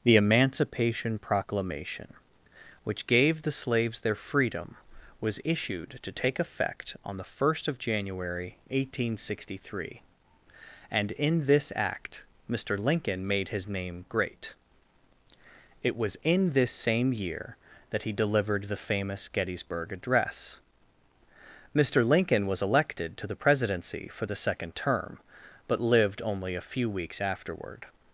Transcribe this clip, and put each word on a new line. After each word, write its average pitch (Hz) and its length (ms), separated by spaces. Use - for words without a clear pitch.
The 117 120
Emancipation 113 1040
Proclamation, 95 880
which - 220
gave 151 380
the 151 80
slaves 117 480
their 110 160
freedom, 117 580
was 110 220
issued 107 580
to 98 100
take - 280
effect - 560
on 101 120
the 92 80
first - 420
of 139 100
January, 92 800
eighteen 131 460
sixty - 380
three; - 440
and 104 220
in 151 360
this 147 280
act - 480
Mister 104 300
Lincoln 101 500
made 98 220
his 98 180
name 90 400
great. - 460
It 120 140
was 107 260
in 180 280
this 131 200
same 120 400
year 95 460
that 107 140
he 107 100
delivered 104 560
the 101 80
famous 98 500
Gettysburg 87 640
Address. - 680
Mister 143 320
Lincoln 131 400
was 98 160
elected 98 560
to 98 100
the 98 80
Presidency 98 760
for - 160
the 101 100
second - 400
term, - 420
but 117 140
lived 113 420
only 95 320
a 90 60
few 120 280
weeks 92 300
afterward. - 680